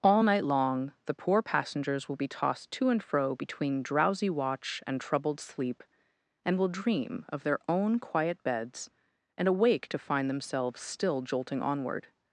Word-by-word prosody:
All 200 +3 +8
night 205 -2 +5
long, 135 0 +1
the 150 - -1
poor 205 +5 +3
passengers 140 -7 -1
will 140 - -4
be 140 0 -3
tossed - - -2
to 260 - +2
and 230 -4 +3
fro 135 -2 +1
between 135 +1 -3
drowsy 190 +9 +3
watch 135 -5 -2
and 130 -1 -2
troubled 145 +2 -1
sleep, 125 -3 -5 0.6
and 180 +1 +3
will 190 0 +3
dream 235 +5 -2
of 145 -1 -5
their 145 -1 +2
own 205 +8 +3
quiet 170 -6 -1
beds, 120 -1 -3 0.5
and 190 - +3
awake 225 +6 +4
to - - -3
find 140 -2 0
themselves 130 -2 -3
still 180 -10 -1
jolting 130 +1 -3
onward. 140 -2 -2
145 Hz, 165 wpm, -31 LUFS, 135-190 Hz, 0.6 s, All